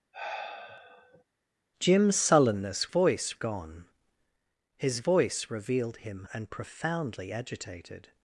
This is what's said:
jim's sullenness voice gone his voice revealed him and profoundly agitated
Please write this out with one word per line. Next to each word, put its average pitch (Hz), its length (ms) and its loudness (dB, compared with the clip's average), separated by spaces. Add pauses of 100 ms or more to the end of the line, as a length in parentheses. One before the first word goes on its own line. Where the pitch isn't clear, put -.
(1800)
jim's 196 340 6
sullenness 104 760 4
voice 170 520 0
gone 87 540 -8 (880)
his 123 240 -2
voice 151 520 0
revealed 117 480 -2
him 98 340 -10
and 110 160 -8
profoundly 131 840 -6
agitated 101 800 -10 (180)